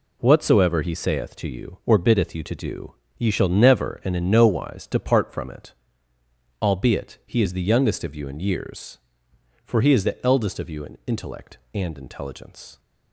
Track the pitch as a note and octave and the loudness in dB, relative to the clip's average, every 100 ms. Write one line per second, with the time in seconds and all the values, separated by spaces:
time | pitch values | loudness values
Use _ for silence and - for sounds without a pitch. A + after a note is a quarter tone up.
0 | _ _ A#2+ D3+ - A2+ F2+ D#2+ D#2 E2 | _ _ 2 2 4 4 6 2 -2 -4
1 | F#2 D2+ A#1 - D#2+ A#1+ G1+ F#2 - G#2+ | -2 -2 -4 -8 -8 -8 -12 -10 2 4
2 | F2 F#2+ E2+ E2 D#2 E2+ D#2 G1+ G1+ _ | 4 2 2 -4 -8 -6 -6 -8 -12 _
3 | _ _ A#2 - F#2 F#2 B2 B2 A1+ G1+ | _ _ -2 0 2 6 6 6 0 -6
4 | F#2 F2+ F2 A2 A2+ E2+ - - - A#2+ | -4 -2 2 6 4 4 -6 -12 -4 -4
5 | - A2+ - - B1+ - - _ _ _ | 2 0 0 -8 -10 -12 -20 _ _ _
6 | _ _ _ _ _ _ G#2+ F#2+ B2 F2+ | _ _ _ _ _ _ -2 2 0 0
7 | - - _ B2 F#2+ F#2 F2+ A#2 B2+ - | -4 -20 _ -2 -2 -2 0 2 2 -2
8 | E2 D2 C#2 C#2+ G2 E2 G1+ - - - | -8 -8 -8 -4 -4 -4 -6 -14 -18 -20
9 | _ _ _ _ _ _ _ A#2 C3+ B2 | _ _ _ _ _ _ _ 0 4 2
10 | G2 - B2+ C3 G#2 - D#2 D2+ D2 - | 0 -2 0 0 0 -6 -8 -8 -10 -12
11 | - A#2 D2 A#1+ - - _ G2+ F2+ D2 | -6 -6 -6 -12 -16 -20 _ -6 -6 -8
12 | C2+ - C#2 C2+ - - - - _ _ | -12 -10 -10 -10 -18 -20 -20 -20 _ _
13 | _ | _